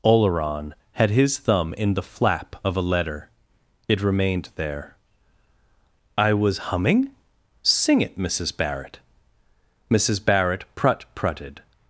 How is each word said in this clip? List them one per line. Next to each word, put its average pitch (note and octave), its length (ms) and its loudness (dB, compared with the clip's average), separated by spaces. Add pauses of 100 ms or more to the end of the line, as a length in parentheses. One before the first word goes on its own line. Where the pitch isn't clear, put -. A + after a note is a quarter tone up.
Oleron E2 680 2 (200)
had G#2+ 180 2
his C3+ 260 2
thumb E2+ 380 0
in G2+ 180 0
the F2+ 80 -2
flap - 600 -2
of F#2+ 140 -2
a F2+ 100 -2
letter. D#2+ 420 -4 (580)
It G2+ 140 0
remained F#2+ 540 0
there. D2 400 -8 (1200)
"I G#2+ 200 2
was G2+ 340 0
humming? F3+ 440 0 (500)
Sing - 400 2
it, - 160 -4
Missus F2 340 -4
Barrett." C#2+ 480 -6 (920)
Missus G#2 300 2
Barrett F#2+ 460 0 (100)
prut - 300 0 (100)
prutted. D2+ 440 -6 (300)